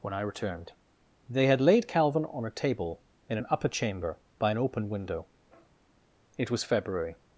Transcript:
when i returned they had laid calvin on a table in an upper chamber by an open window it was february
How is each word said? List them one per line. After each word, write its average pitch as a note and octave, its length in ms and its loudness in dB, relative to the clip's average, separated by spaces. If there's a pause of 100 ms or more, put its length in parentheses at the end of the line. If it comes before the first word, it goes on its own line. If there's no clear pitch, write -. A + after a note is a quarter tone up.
when G2 140 -6
i G2 60 -4
returned G2 500 -6 (580)
they C3 160 4
had C3+ 160 6
laid G3 260 6
calvin D#3 380 2
on - 180 -6
a A2+ 80 -4
table G2 520 -2 (260)
in A2+ 80 0
an A2 160 -4
upper D3+ 160 0
chamber F#2 520 -4 (200)
by G#2+ 120 2
an G#2+ 60 -2
open A2+ 300 -2
window F#2+ 400 -6 (1080)
it B2+ 120 -2
was A#2+ 140 -2
february F2+ 520 -2 (220)